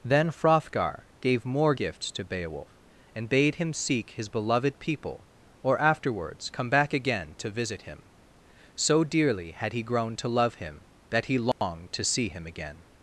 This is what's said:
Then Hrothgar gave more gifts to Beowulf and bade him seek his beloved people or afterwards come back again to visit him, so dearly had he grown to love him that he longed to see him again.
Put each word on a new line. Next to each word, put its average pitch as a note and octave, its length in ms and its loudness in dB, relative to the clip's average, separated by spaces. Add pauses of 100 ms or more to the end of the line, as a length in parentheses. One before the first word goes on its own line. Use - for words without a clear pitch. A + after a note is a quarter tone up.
Then C#3+ 260 4
Hrothgar D3 760 2 (140)
gave B2+ 240 2
more C#3+ 300 2
gifts G#2 420 -2
to G2+ 120 -8
Beowulf E2 540 -8 (360)
and A2+ 140 -6
bade C#3+ 260 4
him E3 180 -2
seek - 380 -2
his G#2+ 180 -8
beloved A#2+ 500 0
people - 480 -6 (360)
or B2+ 160 4
afterwards B2 720 0
come B2+ 220 -6
back C#3+ 220 4
again A#2+ 460 -2
to A#2 120 -6
visit G#2+ 320 -6
him, - 220 -14 (720)
so D#3+ 280 4
dearly C#3 480 0
had A2 200 -4
he A#2 120 -2
grown A2+ 340 -2
to B2+ 100 -4
love A#2+ 280 2
him D#2 300 -12 (240)
that A2+ 160 2
he C3 120 0
longed F#2 540 -2
to - 120 -4
see A#2 240 0
him E2+ 180 -10
again. D#2 400 -12 (160)